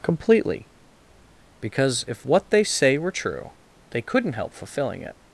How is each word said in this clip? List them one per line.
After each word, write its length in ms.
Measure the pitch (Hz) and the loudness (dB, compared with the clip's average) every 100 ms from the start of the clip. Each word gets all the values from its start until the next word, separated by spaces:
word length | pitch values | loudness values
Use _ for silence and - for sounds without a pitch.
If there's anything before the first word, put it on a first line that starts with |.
"Completely, 640 | - 165 - 220 - - - _ - _ _ _ - _ _ _ | 0 -2 4 4 4 -8 -10 _ -20 _ _ _ -20 _ _ _
because 440 | 113 - 135 120 - | -6 0 0 0 -6
if 100 | 117 | -8
what 240 | 113 175 - | 2 2 4
they 140 | 214 | 2
say 340 | 208 - 135 143 | 2 4 4 4
were 140 | 175 | -2
true, 400 | - 98 69 - - _ _ _ | -4 -6 -6 -12 -18 _ _ _
they 120 | 120 | -6
couldn't 320 | - 254 233 | 0 0 0
help 220 | 110 - - | -4 -8 -10
fulfilling 460 | 101 - 131 92 | -8 -4 -4 -6
it. 140 | - - _ | -12 -16 _